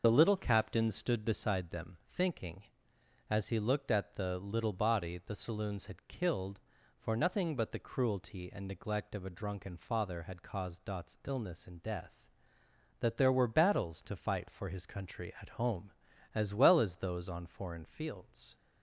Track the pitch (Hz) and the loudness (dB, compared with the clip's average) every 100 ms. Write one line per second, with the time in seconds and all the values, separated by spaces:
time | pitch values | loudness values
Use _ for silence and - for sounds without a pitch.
0 | 117 120 165 196 - 113 - 113 113 - | 8 8 6 4 4 4 4 2 2 0
1 | - 120 107 107 117 95 85 87 80 90 | 0 0 0 0 0 0 -2 -8 -8 -14
2 | _ - 185 - 87 82 - _ _ _ | _ -2 -2 -2 -10 -10 -18 _ _ _
3 | _ _ _ 107 - 113 107 131 - 107 | _ _ _ 0 2 0 2 0 2 0
4 | - - 92 90 101 113 110 95 110 110 | 0 -4 -2 -2 -2 0 0 2 2 2
5 | 85 87 - 104 - 107 107 101 - 98 | 0 -6 -6 -6 -4 -2 -2 -2 -6 -10
6 | _ - 180 107 95 98 _ _ _ _ | _ -2 0 0 -4 -8 _ _ _ _
7 | - 113 165 214 170 131 110 104 - - | -4 0 0 0 0 0 -2 -4 -6 0
8 | 123 98 - 92 90 95 95 95 - 107 | 2 0 -4 -8 -8 -6 -6 -4 -2 -2
9 | - 101 92 90 104 101 95 87 - 113 | -2 -6 -6 -4 -4 -4 -6 -10 -2 0
10 | 98 87 82 90 - 101 92 87 - 95 | 0 -4 -6 -10 -6 -4 -4 -6 -6 -6
11 | - - - 135 101 82 - 87 110 101 | -8 -10 -6 -4 -4 -8 -12 -8 -4 -4
12 | - - - _ _ _ _ _ _ _ | -6 -20 -20 _ _ _ _ _ _ _
13 | 117 - 131 131 120 131 185 175 87 80 | -2 4 4 6 4 6 6 4 0 -6
14 | - 95 - 98 - - 95 95 - 101 | -8 -4 0 0 -2 -8 -6 -6 -6 -8
15 | 95 - 90 - - - 120 92 104 _ | -8 -8 -8 -10 -14 -2 -2 -2 -6 _
16 | _ - - 110 104 101 143 170 104 - | _ -20 -6 -2 -2 6 6 6 2 -2
17 | 92 87 87 87 87 - 92 85 78 - | -4 -2 -4 -6 -8 -8 -6 -6 -10 -8
18 | 156 98 - - - - _ _ | -8 -8 -14 -14 -14 -16 _ _